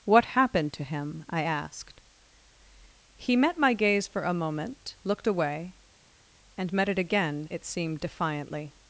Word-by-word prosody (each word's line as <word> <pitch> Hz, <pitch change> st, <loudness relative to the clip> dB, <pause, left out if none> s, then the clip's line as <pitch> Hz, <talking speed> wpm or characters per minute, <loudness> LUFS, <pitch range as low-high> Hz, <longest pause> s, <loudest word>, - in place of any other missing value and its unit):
"What 230 Hz, +3 st, +8 dB
happened 185 Hz, -, +3 dB
to 145 Hz, -, -7 dB
him?" 150 Hz, +2 st, -7 dB
I 165 Hz, -2 st, -1 dB
asked. 155 Hz, -2 st, -5 dB, 1.2 s
He 250 Hz, -1 st, +2 dB
met 315 Hz, +7 st, +4 dB
my 270 Hz, -4 st, +6 dB
gaze 205 Hz, -2 st, +3 dB
for 195 Hz, -, -4 dB
a 175 Hz, -, +1 dB
moment, 160 Hz, -, -5 dB
looked 205 Hz, +3 st, -2 dB
away, 170 Hz, -2 st, -1 dB, 0.8 s
and 185 Hz, -2 st, -4 dB
met 195 Hz, 0 st, +2 dB
it 200 Hz, -1 st, 0 dB
again 165 Hz, -5 st, 0 dB
it 170 Hz, -, -8 dB
seemed 160 Hz, -3 st, -4 dB
defiantly. 150 Hz, -3 st, -5 dB
175 Hz, 150 wpm, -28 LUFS, 155-205 Hz, 1.2 s, What